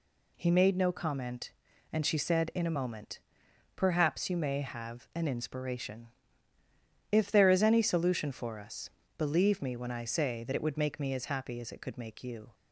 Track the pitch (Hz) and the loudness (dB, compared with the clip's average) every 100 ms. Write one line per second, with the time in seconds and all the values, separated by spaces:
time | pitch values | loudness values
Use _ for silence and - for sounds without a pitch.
0 | _ _ _ _ 170 175 190 185 185 175 | _ _ _ _ 2 6 6 4 0 0
1 | 160 143 123 123 - _ _ _ _ - | -4 -2 -4 -6 -12 _ _ _ _ -2
2 | 151 151 - 165 165 - 170 151 127 110 | 0 -2 0 0 0 -2 -2 -2 -4 -6
3 | - - _ _ _ _ _ - 190 175 | -12 -18 _ _ _ _ _ -2 0 4
4 | 160 - - 180 147 139 135 120 113 120 | 2 0 -4 -2 0 -2 -4 -8 -8 -10
5 | _ 175 165 120 - 131 131 123 - 110 | _ -2 -2 -2 -6 -6 -4 -6 -6 -12
6 | 117 _ _ _ _ _ _ _ _ _ | -16 _ _ _ _ _ _ _ _ _
7 | _ 214 202 208 190 185 214 226 214 175 | _ 2 4 6 8 6 6 4 4 2
8 | 175 175 147 - 117 107 104 - - _ | 2 0 -2 -4 -6 -8 -12 -14 -14 _
9 | _ - 147 160 202 202 131 120 123 120 | _ -4 0 4 2 2 -2 -4 -6 -6
10 | 117 - 143 117 117 - 151 143 151 - | -4 -2 -2 -2 -4 -2 -2 0 -2 0
11 | 139 131 - 135 - 120 120 - - 120 | -2 -2 -4 -6 -4 -8 -8 -8 -8 -8
12 | 113 - 123 117 107 _ _ | -10 -8 -10 -10 -12 _ _